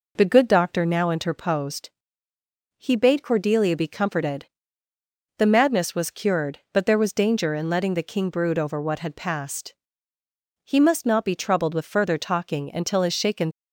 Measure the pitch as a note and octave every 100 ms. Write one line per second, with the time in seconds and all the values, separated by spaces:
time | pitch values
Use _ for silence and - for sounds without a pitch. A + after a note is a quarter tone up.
0 | _ - F#3+ B3+ B3 F#3+ F3 - E3+ E3+
1 | F3 E3 F3 D#3 F#3 D#3 C#3 - - _
2 | _ _ _ _ _ _ _ _ - A#3+
3 | B3 C#4+ - A3+ G#3 A3+ G3 D#3+ E3 -
4 | G3+ F3 D3+ C#3 - _ _ _ _ _
5 | _ _ _ - G#3+ G#3+ C#4 A3 E3+ F3
6 | E3 - G#3 F3 C#3+ C#3+ _ G3 F#3 G#3+
7 | G#3+ - G3+ A3+ D#3+ D3+ D#3+ F3 F#3+ F3
8 | - G3+ F#3+ E3+ E3+ E3 D3 D3+ D3+ D#3
9 | E3 - F#3+ D#3 C#3 - - _ _ _
10 | _ _ _ _ _ _ _ C#4 D4+ E4
11 | A#3 A3 G3+ F3 - F#3 E3 D#3+ - G3+
12 | F#3+ D#3+ - F3 F3 D3+ C#3+ E3 E3+ G3
13 | F3+ - G#3 - E3 - _